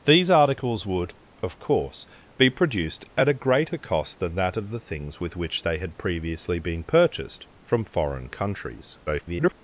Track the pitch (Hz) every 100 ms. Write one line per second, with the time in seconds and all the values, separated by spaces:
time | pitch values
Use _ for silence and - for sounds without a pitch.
0 | - 165 180 170 143 131 123 110 98 92
1 | 87 - - - 92 - - 123 69 -
2 | - - - - 131 - 170 123 80 -
3 | - - 139 135 131 127 160 165 - 82
4 | 73 - 87 87 92 113 101 117 - 76
5 | 73 - 85 87 82 - 85 82 90 -
6 | 98 85 82 80 - 87 82 82 - 160
7 | 175 - - - - - - 117 107 -
8 | 76 65 64 - 101 98 65 57 - -
9 | - 73 - 87 175 -